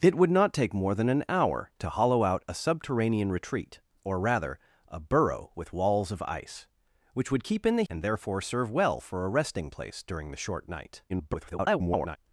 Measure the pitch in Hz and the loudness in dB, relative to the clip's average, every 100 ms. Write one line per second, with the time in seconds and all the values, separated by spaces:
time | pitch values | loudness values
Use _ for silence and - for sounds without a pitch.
0 | 175 165 180 185 202 - 113 101 95 101 | 6 6 4 6 4 2 0 2 0 2
1 | 117 139 - 185 123 64 - _ 85 104 | 2 2 0 2 2 0 -6 _ -6 2
2 | 120 123 98 92 - - - 165 - 120 | 4 6 4 2 -2 -4 -2 -2 -2 0
3 | 113 110 98 90 - 117 - - _ _ | 2 2 2 -2 -2 -6 -6 -18 _ _
4 | 98 135 185 120 73 - _ _ _ 82 | -4 0 0 0 -2 -8 _ _ _ -14
5 | 78 143 117 58 - - 78 87 95 104 | 0 2 2 0 -8 -10 -8 0 2 2
6 | 95 98 - 82 - - - _ _ _ | 0 -4 -6 -6 -8 -18 -20 _ _ _
7 | _ - 127 135 - 214 226 233 208 82 | _ -6 -2 -2 0 0 2 2 0 -2
8 | 98 107 - 95 - 120 117 131 190 67 | -2 -2 -2 -4 -2 -4 -2 0 0 0
9 | - 92 92 127 147 - 76 - 55 - | -6 -4 0 0 -2 -6 -8 -10 -12 -12
10 | - 85 76 71 - 87 - 80 - - | -10 -8 -8 -10 -6 -8 -8 -12 -12 -20
11 | _ 92 78 78 - 85 95 214 87 85 | _ -4 -4 -8 -6 -4 0 0 0 0
12 | 73 76 _ | -2 -8 _